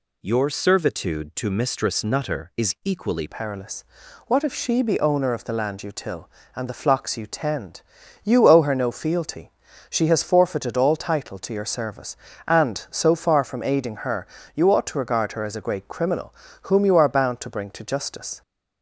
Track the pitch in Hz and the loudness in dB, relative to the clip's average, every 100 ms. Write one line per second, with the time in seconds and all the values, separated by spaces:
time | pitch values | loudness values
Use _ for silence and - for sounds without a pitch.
0 | _ _ - 120 143 - - 190 156 - | _ _ -2 0 0 0 2 4 2 -2
1 | 92 78 78 - 107 95 123 - 107 - | -4 -4 -6 -6 -4 -2 -4 -2 -4 -2
2 | 107 135 131 76 73 - 107 - 196 185 | -2 -4 -2 -8 -6 -4 -4 -4 -6 -4
3 | 107 82 76 - 110 101 95 - _ - | -4 -4 -6 -8 -8 -8 -12 -16 _ -20
4 | - - _ 262 294 - - 240 226 185 | -20 -20 _ 0 0 -4 -2 -2 0 0
5 | 151 143 135 117 - 113 107 98 104 - | 0 0 -2 -4 -4 -4 -4 -6 -12 -10
6 | 113 85 - _ _ - 123 - 147 135 | -8 -10 -12 _ _ -10 -10 0 4 4
7 | - - 107 - 151 151 95 - _ _ | 2 -8 -8 -6 -4 -4 -8 -16 _ _
8 | - - 202 247 185 165 147 131 123 - | -20 -10 2 6 10 8 8 0 0 -2
9 | 156 175 156 - 78 _ _ - - - | -2 -2 -4 -12 -18 _ _ -20 -8 -2
10 | 160 160 - 180 180 143 123 123 135 156 | 2 2 6 4 4 0 -2 2 2 0
11 | - 160 - 95 - 107 104 - 110 98 | -2 -4 -4 -14 -8 -6 -6 -6 -6 -8
12 | - - - - - 165 139 98 - - | -16 -16 -20 -16 0 2 2 -2 -10 0
13 | 165 165 - 151 131 123 123 139 120 104 | 2 2 2 2 0 -4 -2 -2 -2 -8
14 | 131 107 - - - - 180 220 - 147 | -6 -6 -8 -20 -12 2 4 4 0 -6
15 | 120 117 104 110 107 107 117 98 _ - | -2 0 0 -4 -6 -6 -4 -6 _ -4
16 | 170 143 - _ - - - 196 202 175 | -2 -2 -6 _ -20 -20 0 2 6 6
17 | 147 135 131 120 117 110 101 - 107 139 | 6 4 0 -2 -8 -8 -8 -12 -6 -6
18 | - - - - _ _ _ _ | -6 -12 -14 -16 _ _ _ _